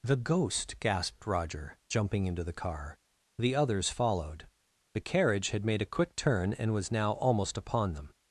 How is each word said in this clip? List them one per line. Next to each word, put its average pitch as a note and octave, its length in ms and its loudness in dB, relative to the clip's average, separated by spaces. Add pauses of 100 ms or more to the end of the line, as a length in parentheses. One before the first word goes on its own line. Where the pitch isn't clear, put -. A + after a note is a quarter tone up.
"The C3 120 2
ghost!" C3 640 0
gasped - 480 -2
Roger, E2 500 -2 (100)
jumping G2+ 380 0
into F2 180 -2
the E2+ 100 -4
car. D2+ 440 -6 (400)
The B2 180 2
others A#2 340 2
followed. E2+ 580 -2 (460)
The - 80 -2
carriage A2+ 500 2
had G#2 120 -2
made G#2+ 180 2
a G#2 40 0
quick - 300 -2
turn G2+ 380 2
and A2 200 0
was G2+ 180 -2
now G#2+ 220 2
almost A2 440 2
upon G#2 360 0
them. D2 200 -10 (160)